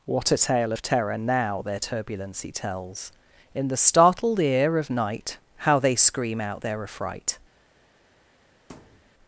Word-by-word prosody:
What - - -1
a - - +4
tale 120 -4 +1
of 110 - -5
terror 115 -5 -1
now 110 -4 -2
their 100 -1 -7
turbulency 105 -4 -8
tells! 95 -2 -9 0.4
In 135 0 -3
the 130 -1 -4
startled 180 - +6
ear 145 +1 +2
of 150 -4 -3
night 115 -3 -5 0.2
How 150 -2 +4
they 130 -1 +1
scream 115 -1 +4
out 100 -2 -7
their 110 -2 -6
affright! 100 - -6
115 Hz, 135 wpm, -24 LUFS, 105-135 Hz, 0.4 s, startled